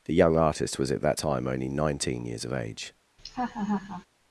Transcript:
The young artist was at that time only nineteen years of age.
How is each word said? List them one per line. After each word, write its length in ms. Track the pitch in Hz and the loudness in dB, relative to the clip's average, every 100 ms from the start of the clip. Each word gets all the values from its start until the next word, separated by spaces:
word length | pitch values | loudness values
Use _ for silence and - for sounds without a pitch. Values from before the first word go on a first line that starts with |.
The 80 | - | 2
young 240 | 80 85 80 | 6 6 8
artist 420 | 80 76 - - | 4 2 -4 -2
was 120 | 67 | -2
at 100 | 64 | 2
that 180 | 73 - | 0 0
time 300 | 78 65 64 | 0 0 -2
only 220 | 65 65 | -4 -2
nineteen 560 | 69 78 69 - 60 | 0 0 0 -2 -4
years 220 | 58 58 | -6 -8
of 80 | 60 | -6
age. 400 | 65 57 57 - _ _ _ - - 240 233 202 208 196 185 - _ _ | -6 -6 -10 -14 _ _ _ -14 -8 -6 -4 -4 -4 -4 -14 -16 _ _